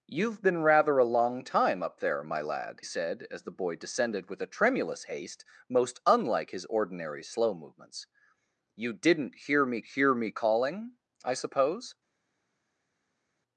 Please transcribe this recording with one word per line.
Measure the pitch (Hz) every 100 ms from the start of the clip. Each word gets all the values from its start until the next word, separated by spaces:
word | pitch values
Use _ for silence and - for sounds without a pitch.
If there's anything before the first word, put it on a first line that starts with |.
| -
"You've | 139 226 208
been | 190 170
rather | 156 151 151 139
a |
long | 120 120 120 123
time | - 196 240 95
up | 85 _
there, | 92 73
my | 76 80
lad," | 76 69 55 -
said, | - 98 82 78 -
as | 90
the | -
boy | 87 90 85
descended | - - 120 101 87
with | 95
a | 92
tremulous | - 220 247 90 71
haste, | - 73 87 - - - _
most | 127 127 - -
unlike | 240 151 90 78
his | 95 87
ordinary | 110 98 87 80 73
slow | - - 113
movements. | 90 69 _ 57 - - _ _ _ _ _ _ -
"You | 120
didn't | 104 156 165 117 -
hear | - 147
me | 131 117
hear | - 135 139
me | 120 110
calling, | - 113 110 131 190 233 _ _ _
I | 123
suppose?" | 127 - 139 135 202 247 - _ _ _ _ _ _ _ _ _ _ _ _ _ _ _